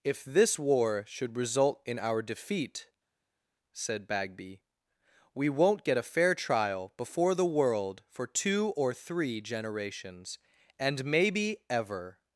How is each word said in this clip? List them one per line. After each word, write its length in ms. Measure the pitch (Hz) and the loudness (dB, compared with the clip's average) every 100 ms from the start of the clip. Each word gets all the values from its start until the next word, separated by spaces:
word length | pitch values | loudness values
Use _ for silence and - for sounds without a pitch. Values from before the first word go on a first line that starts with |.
"If 200 | 139 135 | -4 -6
this 340 | 135 151 220 - | 2 4 4 4
war 480 | 143 135 113 104 | 2 4 4 0
should 320 | 104 - 127 117 | -6 -6 -4 -2
result 440 | 120 127 139 - | 0 4 4 2
in 140 | - 120 | -8 -4
our 240 | 110 113 | 0 -2
defeat," 680 | 110 113 - 202 127 - - _ _ _ _ _ _ _ _ | -2 -10 -4 -4 -4 -8 -18 _ _ _ _ _ _ _ _
said 340 | - - 107 95 | -10 -6 -6 -2
Bagby, 560 | 101 98 90 92 95 _ _ _ _ _ _ _ | -4 -4 -8 -14 -16 _ _ _ _ _ _ _
"we 160 | 127 147 | -2 -2
won't 320 | 139 185 202 | 4 4 4
get 160 | - 123 | 0 0
a 100 | - | 0
fair 240 | - 180 | 2 2
trial 640 | 175 - 120 104 95 95 - | 2 0 2 2 -2 -8 -10
before 380 | 120 - 180 | -6 0 2
the 100 | 180 | 4
world 580 | 180 151 131 110 98 95 _ | 2 4 4 2 -2 -8 _
for 180 | - 123 | -10 -6
two 460 | - 202 202 214 | -2 0 2 0
or 200 | 147 131 | 0 -2
three 440 | 123 - 175 143 110 | -2 -6 -2 -2 -4
generations, 1000 | 107 113 110 107 101 - 95 90 92 - _ _ _ - | -6 -6 -6 -6 -6 -8 -14 -14 -14 -16 _ _ _ -4
and 260 | 135 143 | -2 -2
maybe 580 | 135 156 202 202 208 214 _ | 0 4 4 2 -2 -4 _
ever." 520 | 120 104 98 90 - _ | -2 -2 -8 -8 -16 _